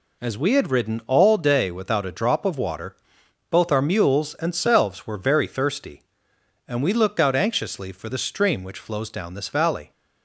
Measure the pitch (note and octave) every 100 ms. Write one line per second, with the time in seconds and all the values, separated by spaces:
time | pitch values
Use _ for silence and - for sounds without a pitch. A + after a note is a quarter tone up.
0 | _ _ A#2+ G#2 E3 C#4 F#3 B2+ A2 A2+
1 | - C3+ G3+ G#3+ D3 C#3 F#2+ F2 F#2 G#2+
2 | F#2+ E2+ A2+ D3 G3+ C#3 F#2+ D#2+ F2+ _
3 | _ _ _ _ _ E3+ E3+ C#3 D3 G#3
4 | E3 C#3 D#3 - E3+ - A#3 A3+ G#2 -
5 | - G#2 B2 D3+ G#2 - C#3 - - C#2+
6 | _ _ _ _ _ _ - A#2+ D3 A3+
7 | G#3+ G#3 C#3+ C3 G#3 - G#2 - F#2+ -
8 | A2 B2 - - G3+ A2 F#2 - - G#2+
9 | A2 G2+ F2 F#2 - D3 E3 G2 D#2 _
10 | _ _